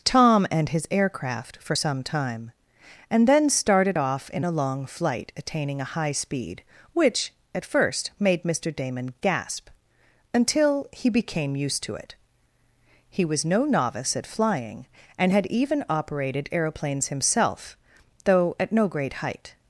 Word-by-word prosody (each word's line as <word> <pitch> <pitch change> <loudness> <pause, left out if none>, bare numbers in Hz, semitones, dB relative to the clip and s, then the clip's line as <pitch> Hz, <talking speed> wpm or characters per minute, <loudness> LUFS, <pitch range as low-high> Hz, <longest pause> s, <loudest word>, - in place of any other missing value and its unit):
Tom 235 -7 +7
and 155 -2 0
his 165 -2 -2
aircraft 140 - -2
for 160 - -4
some 145 -3 0
time, 120 -6 -5 0.6
and 230 +2 +5
then 295 +2 +7
started 195 - +4
off 135 -2 -2
in - - -4
a 175 - -1
long 135 -3 -2
flight, 165 +4 -4
attaining 145 -2 -5
a 130 - -7
high 155 -3 -2
speed, 140 - -5 0.3
which, 295 -8 +2 0.2
at - - -5
first, - - +1
made 185 -3 +2
Mister 165 0 -1
Damon 130 -3 -6
gasp, 195 - -2 0.6
until 280 +4 +3
he 250 - 0
became 165 -11 -1
used 140 0 -1
to - - -6
it. - - -14 0.9
He 185 - 0
was 155 -2 0
no 200 - +2
novice 130 - +1
at - - -6
flying, 130 - -2 0.3
and 185 +1 +3
had 200 0 +3
even 280 +7 0
operated 145 -3 -3
aeroplanes 155 -4 -1
himself, 135 -3 +1 0.5
though 180 -3 +4
at 190 +3 -2
no 220 -2 +4
great 145 -6 -4
height. - - -8
160 Hz, 150 wpm, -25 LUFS, 140-205 Hz, 0.9 s, Tom